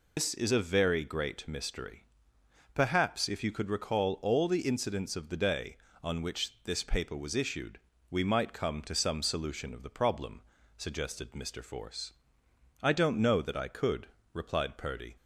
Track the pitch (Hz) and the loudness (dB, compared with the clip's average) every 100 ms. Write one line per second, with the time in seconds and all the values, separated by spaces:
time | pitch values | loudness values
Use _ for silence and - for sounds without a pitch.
0 | _ - - - 113 120 87 98 95 85 | _ -4 -4 0 2 2 4 4 6 4
1 | 73 80 73 - - 73 - - 60 - | 0 -2 -2 -4 -8 -6 -6 -8 -10 -12
2 | _ _ _ _ _ _ _ - 135 180 | _ _ _ _ _ _ _ 0 2 4
3 | 156 - 101 101 110 101 98 101 - 110 | 2 0 -4 0 -2 -2 -2 -2 0 2
4 | 95 92 101 127 175 180 135 123 - 98 | 2 2 4 4 4 2 2 0 0 -2
5 | 92 92 78 87 98 73 60 - - - | -4 -6 -6 0 2 2 -4 -14 -20 -8
6 | 85 85 85 - - _ - 87 - 95 | -4 -2 -2 -4 -6 _ -4 -4 2 0
7 | 82 73 73 117 127 78 57 52 _ _ | 0 -6 -2 -2 -2 -4 -8 -14 _ _
8 | _ 90 92 113 - - 87 76 76 80 | _ 0 4 4 2 -2 -2 -2 -4 0
9 | 92 78 71 85 78 71 69 60 69 - | 0 0 -2 -2 -4 -6 -8 -10 -12 2
10 | 123 90 60 - - _ _ - 90 73 | 2 2 -8 -12 -20 _ _ -8 -6 -4
11 | 69 - 62 71 67 62 - 62 53 - | -6 -6 -10 -8 -8 -10 -10 -10 -8 -10
12 | - _ _ _ _ _ - _ 139 151 | -12 _ _ _ _ _ -20 _ 2 4
13 | 160 107 113 101 73 65 65 - 127 65 | 4 4 6 4 2 -4 -6 0 2 2
14 | - _ _ 82 - 82 69 - 76 65 | -4 _ _ -8 0 0 0 -4 -6 -6
15 | 58 55 | -10 -14